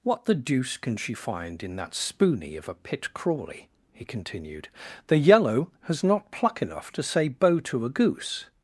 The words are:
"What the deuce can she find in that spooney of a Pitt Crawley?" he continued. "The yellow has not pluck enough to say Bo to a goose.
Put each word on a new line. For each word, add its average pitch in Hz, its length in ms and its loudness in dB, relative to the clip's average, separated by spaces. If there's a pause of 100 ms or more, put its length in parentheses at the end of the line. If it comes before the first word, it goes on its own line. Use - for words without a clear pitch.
"What - 220 -2
the 220 100 4
deuce 127 420 -2
can 113 200 -4
she - 160 -6
find 85 500 -8
in 90 120 -8
that 90 180 -8
spooney 92 640 0
of 78 100 -10
a 92 60 -8
Pitt - 400 -8
Crawley?" 135 560 -4 (220)
he - 140 -16
continued. 78 640 -10 (380)
"The 156 100 6
yellow 151 540 6 (100)
has 160 220 -4
not 196 300 0
pluck - 300 -2
enough 80 320 -8
to 151 80 -6
say 156 260 0
Bo 170 320 2
to 120 240 -4
a 123 60 -2
goose. - 560 0 (180)